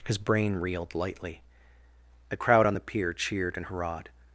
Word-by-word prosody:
His 115 - 0
brain 105 -1 +1
reeled 90 -1 -5
lightly. - - -6 0.9
The - - -5
crowd 115 -3 +7
on 105 - +3
the 95 - -3
pier 95 -6 -3
cheered 95 -1 -2
and 85 -2 -7
hurrahed. 85 -2 -7
95 Hz, 165 wpm, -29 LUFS, 85-105 Hz, 0.9 s, crowd